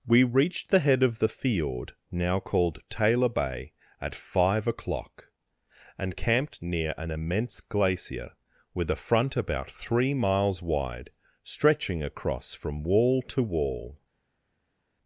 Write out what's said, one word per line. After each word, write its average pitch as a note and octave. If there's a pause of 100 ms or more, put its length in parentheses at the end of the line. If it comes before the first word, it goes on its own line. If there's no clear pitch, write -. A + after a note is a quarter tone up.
We A#2+
reached C3
the F#3+
head C#3
of A#2
the A2
fiord D2+ (180)
now F2
called F2 (100)
Taylor A#2+
Bay C2 (260)
at D2
five G2
o'clock - (680)
and F#2
camped B2
near E2
an E2
immense E2
glacier F#2 (420)
with E2+
a D#2+
front A#2+
about C#2
three B2+
miles G2
wide C#2 (340)
stretching G2+
across -
from D2
wall A#2
to -
wall. C#2 (1040)